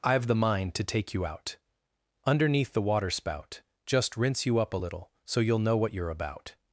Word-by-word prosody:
I've 125 -1 +4
the 120 0 +3
mind 105 -5 +1
to 110 - 0
take 110 +1 -2
you 95 -4 -1
out 80 -3 -7 0.7
Underneath 145 -1 +3
the 110 - +2
water 105 -2 +1
spout, - - -5 0.2
Just 130 -4 +2
rinse 125 +3 +1
you 120 -3 +3
up 110 - -1
a - - 0
little, 90 -2 -6
so 120 - 0
you'll 115 0 +3
know 110 +1 +3
what 110 0 +1
you're 90 -4 -4
about! 80 - -8
110 Hz, 205 wpm, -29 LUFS, 95-120 Hz, 0.7 s, I've